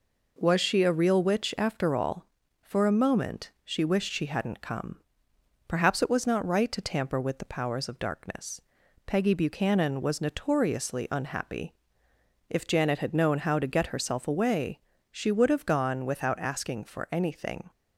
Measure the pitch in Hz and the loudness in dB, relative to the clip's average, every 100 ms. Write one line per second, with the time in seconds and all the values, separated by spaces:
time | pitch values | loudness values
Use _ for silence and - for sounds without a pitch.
0 | _ _ _ - 170 185 - 202 180 160 | _ _ _ -2 2 2 2 4 4 4
1 | 175 190 180 214 - - 220 - 170 131 | 4 4 2 0 -2 -2 -4 0 0 2
2 | 76 175 - _ _ _ _ 202 208 208 | 0 -4 -12 _ _ _ _ 2 4 4
3 | 269 240 - 57 - _ - - 156 196 | 4 2 0 -6 -12 _ -8 -2 2 2
4 | - - 143 143 117 - - 113 - - | 0 -6 -4 -4 -4 -8 -8 -6 -8 -12
5 | _ _ _ _ _ _ - 170 175 - | _ _ _ _ _ _ -6 2 2 4
6 | - 247 240 226 180 180 240 - - 151 | 0 2 2 0 2 2 2 -2 -4 -4
7 | 131 135 131 131 - - 123 120 135 120 | 0 -2 -2 -4 -8 -6 -4 -4 -6 -6
8 | 113 - - - - - _ _ _ _ | -6 -6 -10 -10 -10 -14 _ _ _ _
9 | - 196 196 185 156 - 196 202 151 135 | -2 2 2 2 0 0 2 4 2 0
10 | 139 151 151 - - 294 202 120 - 127 | -2 -2 -4 -4 0 2 2 0 -4 -6
11 | - 139 131 - - - - _ _ _ | -4 -4 -4 -8 -6 -8 -8 _ _ _
12 | _ _ _ _ _ 165 - 165 156 143 | _ _ _ _ _ -4 0 2 2 0
13 | 143 156 160 147 156 151 139 165 165 - | 0 2 2 2 0 0 0 0 -2 -4
14 | - 127 - 151 240 196 127 - _ _ | -4 -4 -2 0 0 0 -2 -8 _ _
15 | _ - 214 208 247 294 - 147 131 131 | _ -4 0 4 4 4 2 2 2 -2
16 | 131 139 131 - 127 135 - 120 - - | -2 -2 0 -2 -4 -4 -6 -6 -8 -10
17 | - 170 180 - - - - _ _ | -4 -2 -2 -2 -8 -8 -14 _ _